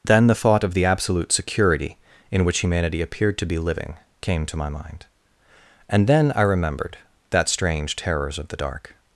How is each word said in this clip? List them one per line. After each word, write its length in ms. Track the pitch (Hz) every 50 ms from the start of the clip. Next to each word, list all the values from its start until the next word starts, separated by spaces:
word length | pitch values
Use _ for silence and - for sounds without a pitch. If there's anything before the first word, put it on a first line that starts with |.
| -
Then 240 | - 107 110 117
the 80 | 117 110
thought 280 | - - 113 107 107 -
of 100 | 95 87
the 120 | 92 90
absolute 460 | 90 92 - - - 92 87 82 -
security 640 | - - - - - - 104 92 78 71 71 - - _ _ _ - _ _ _
in 140 | - 95 90
which 140 | 87 85 -
humanity 420 | - 90 85 87 85 82 80 82
appeared 360 | 82 - - - 107 104 101 -
to 60 | -
be 140 | 85 87 82
living 360 | 82 82 80 - - - - - _ _ _ _
came 240 | - - 90 80 78
to 100 | - -
my 120 | 78 76 73
mind. 360 | 73 73 - - - - - _ _ _ _ _ _ _ _ _ _ _ _ _ _ _ _ -
And 180 | 104 101 101
then 240 | 113 143 156 151 143 -
I 60 | -
remembered 560 | 104 101 98 90 85 78 71 65 - - - - _ _ _ _ _ _
that 180 | - 90 80 -
strange 460 | - - 95 87 80 76 76 73 -
terrors 440 | - - 92 82 73 71 71 71 76
of 80 | 76
the 100 | - -
dark. 380 | - 71 69 67 71 - - - _ _ _ _